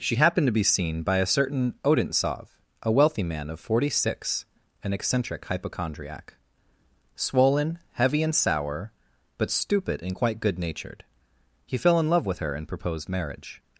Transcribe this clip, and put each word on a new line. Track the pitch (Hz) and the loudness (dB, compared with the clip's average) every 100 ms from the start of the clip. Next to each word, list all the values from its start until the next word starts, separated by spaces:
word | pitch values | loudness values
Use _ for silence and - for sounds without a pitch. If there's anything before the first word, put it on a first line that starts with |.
She | - | -2
happened | 113 156 175 139 | 4 4 4 2
to | |
be | 107 | 2
seen | 98 - 85 80 | 2 0 0 -2
by | 80 95 | 0 0
a | 95 | 2
certain | - 135 139 127 - | 0 0 0 -2 0
Odintsov, | 139 151 95 - 85 67 - _ _ _ | 2 2 2 -2 -2 -4 -10 _ _ _
a | 113 | 0
wealthy | 117 156 - | 4 4 2
man | 85 80 73 | -2 -2 -6
of | 80 | -8
forty | - 113 143 | 0 0 2
six, | - - - - - - _ _ _ | 0 -2 -4 -6 -8 -10 _ _ _
an | 101 | -4
eccentric | 98 - 127 - 78 | -2 0 -2 -2 -8
hypochondriac, | - 92 92 - 85 78 71 76 - _ _ _ _ _ _ _ _ - | -4 -4 -4 -4 -6 -6 -10 -12 -14 _ _ _ _ _ _ _ _ -8
swollen, | - 131 135 143 151 170 _ | 0 4 4 4 0 -4 _
heavy | - 127 147 | 0 2 4
and | 160 | 2
sour, | 151 - 78 73 76 107 _ _ _ _ - | 2 2 0 0 -4 -6 _ _ _ _ -4
but | 110 | -2
stupid | - - 202 190 73 | -2 0 0 0 -4
and | 90 | -4
quite | 92 117 113 | 0 0 2
good | 107 87 | -2 0
natured; | 85 80 - - - _ _ _ _ _ _ | -4 -4 -10 -14 -20 _ _ _ _ _ _
he | 127 | 2
fell | 175 170 | 4 4
in | 156 | 4
love | 170 107 | 2 2
with | 90 | -2
her | 78 | -2
and | 71 80 | -4 -6
proposed | 85 90 82 - | -4 -2 -2 -2
marriage. | 92 78 71 - - _ | -4 -4 -8 -14 -18 _